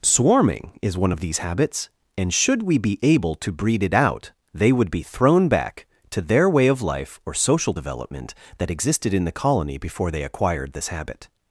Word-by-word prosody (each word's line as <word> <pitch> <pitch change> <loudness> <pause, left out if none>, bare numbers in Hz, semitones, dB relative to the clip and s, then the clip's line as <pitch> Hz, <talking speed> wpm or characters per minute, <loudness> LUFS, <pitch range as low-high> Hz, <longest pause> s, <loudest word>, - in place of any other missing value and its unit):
Swarming - - +4
is 95 -3 -3
one 95 0 +1
of 90 - -3
these 90 -2 -3
habits, 85 -1 -2 0.3
and 90 -2 -3
should 255 - +3
we 170 -8 +2
be 105 -6 -2
able 135 - +3
to 100 - -6
breed 105 +4 -1
it 95 - -1
out, - - +1 0.2
they 110 +5 +4
would 120 -3 +2
be 85 - -5
thrown 170 +8 +3
back. - - -2 0.2
to - - -4
their 170 - +4
way 140 -7 +4
of 135 -2 +2
life 70 -6 -6
or - - -10
social - - +2
development 65 -1 -10 0.3
that 90 0 -4
existed 115 - -1
in 95 -3 +1
the 85 - -4
colony 80 - -1
before 90 +5 -5
they 80 -2 -5
acquired 70 0 -3
this - - -5
habit. - - -10
95 Hz, 200 wpm, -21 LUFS, 80-130 Hz, 0.3 s, Swarming